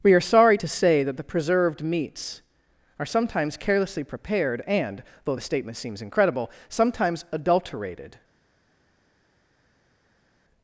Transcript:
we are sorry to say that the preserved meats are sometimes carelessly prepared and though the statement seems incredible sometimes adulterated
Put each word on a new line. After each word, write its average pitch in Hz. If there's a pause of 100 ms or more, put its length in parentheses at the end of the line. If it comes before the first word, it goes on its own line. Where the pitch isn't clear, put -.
we 196
are 175
sorry 226
to 202
say 156
that 135
the 151
preserved 170
meats - (580)
are 147
sometimes 175
carelessly 196
prepared 143
and 117 (220)
though 139
the 123
statement 117
seems 107
incredible 123 (180)
sometimes 214
adulterated 135 (2500)